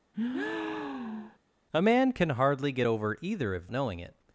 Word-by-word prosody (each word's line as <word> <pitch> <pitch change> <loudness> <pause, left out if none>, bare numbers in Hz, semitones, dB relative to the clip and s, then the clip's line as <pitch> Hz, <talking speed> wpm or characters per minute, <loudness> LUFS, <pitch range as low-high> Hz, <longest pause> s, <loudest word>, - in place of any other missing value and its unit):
A 155 - +3
man 250 +4 +6
can 175 -7 +2
hardly 140 +1 +2
get 125 -2 +1
over 110 -2 0
either 180 - -3
of 90 -1 -7
knowing 120 -8 -3
it. 85 - -15
135 Hz, 140 wpm, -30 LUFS, 110-175 Hz, -, man